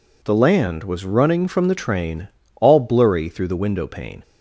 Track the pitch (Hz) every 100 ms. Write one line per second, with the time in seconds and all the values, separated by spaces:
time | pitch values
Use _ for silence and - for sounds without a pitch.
0 | _ _ - 104 131 196 95 80 98 90
1 | 95 110 147 170 185 - 180 185 - 95
2 | 82 80 101 _ _ _ 123 151 120 117
3 | 117 87 80 - 90 90 101 92 78 -
4 | 58 50 - _